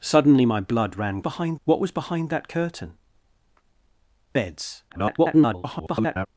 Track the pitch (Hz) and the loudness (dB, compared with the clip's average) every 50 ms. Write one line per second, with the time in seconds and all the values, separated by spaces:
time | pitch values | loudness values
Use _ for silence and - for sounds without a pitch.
0 | - - - 151 139 147 143 131 127 117 107 104 98 - 120 117 110 98 92 98 | -4 4 2 4 6 8 6 6 6 4 2 0 -2 -2 0 0 0 -2 -2 -4
1 | 104 101 98 98 - 160 - - 170 165 165 147 _ 156 160 - 196 180 _ 165 | -4 -4 -4 -4 -6 -6 -6 -4 -6 -6 -6 -4 _ 0 0 0 0 -4 _ -8
2 | 156 - 170 165 160 147 165 151 - - - 165 170 170 170 - - 80 - _ | -8 -6 -6 -6 -4 -4 -6 -8 -8 -6 -6 -6 -6 -6 -8 -12 -16 -16 -16 _
3 | _ _ _ _ _ _ _ _ _ _ _ _ _ _ _ _ _ _ _ _ | _ _ _ _ _ _ _ _ _ _ _ _ _ _ _ _ _ _ _ _
4 | _ _ _ _ _ _ _ 135 104 87 78 - - - - - _ _ - 90 | _ _ _ _ _ _ _ -4 -4 -4 -8 -14 -16 -16 -16 -20 _ _ -6 -4
5 | 98 110 - - 165 160 165 156 147 117 101 92 - - - - - - - - | -4 -2 2 2 0 4 6 4 4 4 2 -2 -8 -8 -8 -10 -6 -4 -2 0
6 | 110 160 - - 98 _ _ | 0 -2 -2 -4 -8 _ _